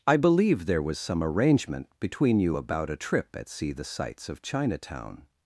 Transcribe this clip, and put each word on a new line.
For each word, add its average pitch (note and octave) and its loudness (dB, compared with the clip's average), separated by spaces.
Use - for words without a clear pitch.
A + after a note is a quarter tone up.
"I D3 6
believe E3+ 4
there E2 2
was D2+ -4
some E2+ -2
arrangement D#2+ 2
between A2+ 2
you E2+ 2
about D#2 -4
a D2+ -6
trip - -4
at - -12
see D2 -6
the C2+ -8
sights - -8
of D2 -10
Chinatown. C#2+ -6